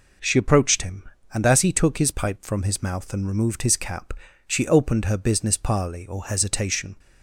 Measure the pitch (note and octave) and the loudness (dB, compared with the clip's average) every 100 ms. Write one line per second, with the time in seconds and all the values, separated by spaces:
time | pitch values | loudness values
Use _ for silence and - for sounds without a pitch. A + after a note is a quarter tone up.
0 | _ _ - C3 A2+ C#3+ - C3+ F2+ G2 | _ _ 0 0 6 4 6 0 0 -10
1 | - _ - A2+ A#2 B2+ F#3 - D#3+ - | -16 _ -8 0 4 4 2 2 0 2
2 | D3+ - G#2 G2 - G2+ F#2+ - G2 F#2 | -2 0 -4 -4 -6 -2 -2 -2 -4 -6
3 | - G2+ G2 G2 A2+ A2 A#2+ - - E2+ | -6 -6 -2 0 -2 0 0 0 -2 -10
4 | - - - _ _ - - D#3 - A2+ | -8 -10 -10 _ _ -4 4 4 4 -2
5 | F#2 G#2 A2+ G#2 A2 - - G#2 F2+ F2 | 0 0 0 0 -2 -2 0 -2 -2 -8
6 | F2+ F#2+ - G2+ G#2 - G2 - F#2+ G2+ | -10 -10 -6 -4 -2 -2 -2 -4 -6 -16
7 | _ _ | _ _